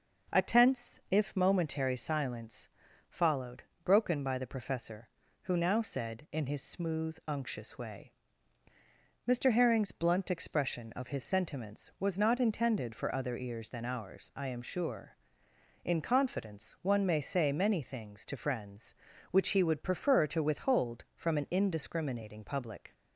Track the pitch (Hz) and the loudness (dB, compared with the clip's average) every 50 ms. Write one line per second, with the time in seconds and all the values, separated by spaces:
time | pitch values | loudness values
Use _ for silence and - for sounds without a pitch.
0 | _ _ _ _ _ - - 190 - - - 240 240 254 262 - - - - - | _ _ _ _ _ 0 0 2 2 4 6 6 6 6 4 2 -2 -4 -4 -10
1 | _ _ 190 208 208 - - 185 180 190 202 190 165 143 - 151 135 131 127 123 | _ _ 2 2 2 2 0 2 4 4 4 2 2 0 0 0 0 0 0 0
2 | - - 156 151 143 127 123 117 117 110 - - - - _ _ _ - - _ | 0 0 0 0 0 -2 -4 -6 -8 -6 -6 -6 -6 -6 _ _ _ -20 -20 _
3 | _ _ - - 175 160 147 135 127 123 123 - - _ _ _ _ - 190 220 | _ _ -2 2 2 2 2 0 -4 -6 -10 -14 -18 _ _ _ _ 6 6 6
4 | 220 - 160 147 139 135 131 127 131 - - 131 - - 135 123 - - 113 107 | 6 2 -2 0 0 -2 -2 -2 -4 -4 -6 -8 -4 -2 -2 -2 -2 -6 -8 -12
5 | 113 _ _ _ _ _ _ _ _ - 180 175 170 175 202 226 220 - - 131 | -14 _ _ _ _ _ _ _ _ 0 0 2 2 2 2 2 0 0 -2 -2
6 | 117 113 113 113 147 _ - 160 147 123 147 139 - - - - 170 165 160 160 | -2 -4 -6 -10 -10 _ -4 -2 -2 0 0 0 0 -2 -2 -2 -2 -2 0 0
7 | 160 160 160 - _ - 147 139 131 - - 120 110 - - - 120 110 104 101 | -2 -2 -4 -6 _ -4 -4 -4 -4 -6 -8 -6 -6 -6 -6 -6 -8 -8 -8 -10
8 | - - _ _ _ _ _ _ _ _ _ _ _ - _ _ _ _ _ _ | -12 -18 _ _ _ _ _ _ _ _ _ _ _ -20 _ _ _ _ _ _
9 | _ _ _ _ _ - 247 247 - 262 214 233 247 240 233 220 208 - - _ | _ _ _ _ _ 0 2 4 4 4 4 6 4 6 4 4 2 0 -2 _
10 | 165 170 175 190 185 - 180 - - - - 156 139 - - 123 113 113 - - | 2 2 2 2 2 -2 -2 -2 -2 0 2 0 0 0 -4 -6 -8 -8 -6 -8
11 | 131 - 139 139 - - - 190 185 - - 131 113 104 101 - - - _ _ | -6 -4 -2 -2 0 0 0 0 0 0 -4 -6 -6 -8 -8 -8 -10 -10 _ _
12 | 190 202 165 185 208 220 240 240 247 226 214 - 233 233 226 180 127 117 113 - | -2 0 2 2 2 2 4 4 2 2 2 2 2 2 2 2 0 -4 -4 -4
13 | - - - 135 123 127 123 - 127 123 117 113 110 - - 117 113 120 127 120 | -4 -2 -2 -2 -2 -2 -4 -2 -4 -4 -4 -6 -6 -6 -6 -4 -4 -2 -4 -4
14 | 104 95 73 - - - _ - 139 135 123 120 117 - - 180 175 143 113 98 | -6 -8 -10 -10 -12 -10 _ -6 -6 -4 -4 -6 -6 -6 -4 -2 -2 -2 -4 -6
15 | 92 - - _ _ _ _ _ _ _ _ _ _ _ _ _ _ - 175 160 | -10 -14 -20 _ _ _ _ _ _ _ _ _ _ _ _ _ _ 0 0 0
16 | - - 240 269 277 254 - 131 - 107 104 98 - - - _ - 190 202 202 | 2 2 2 2 2 2 -2 -6 -8 -8 -10 -8 -8 -8 -8 _ 0 2 2 2
17 | 196 190 165 151 143 - - 180 160 143 139 156 190 214 214 160 127 - - 120 | 4 2 2 2 0 0 2 2 2 2 2 2 2 2 2 0 -2 -4 -8 -8
18 | 110 104 104 - - - 143 - - 147 131 113 104 101 101 110 - - - _ | -8 -10 -10 -10 -8 -8 -8 -4 -2 -2 -2 -2 -6 -10 -10 -8 -8 -8 -8 _
19 | - - - - - - - 190 - - - 196 180 160 160 139 - - 185 - | -20 -20 -20 -20 -12 2 2 2 2 4 2 2 2 2 2 0 0 -2 -2 0
20 | - 285 269 190 151 151 - 165 147 151 147 - - 269 262 190 127 120 120 - | 2 4 4 4 4 2 0 0 0 0 0 0 0 2 2 2 2 0 -4 -10
21 | - _ _ _ - 165 156 151 139 - 170 190 202 196 165 156 - - - 165 | -14 _ _ _ -2 0 0 0 -2 0 0 2 2 2 2 -2 -4 -2 -4 -4
22 | 160 143 123 117 107 107 107 107 104 - 143 139 120 117 101 - _ - _ _ | -2 -2 -4 -6 -8 -10 -12 -12 -8 -4 -4 -4 -4 -6 -10 -12 _ -20 _ _
23 | _ _ _ | _ _ _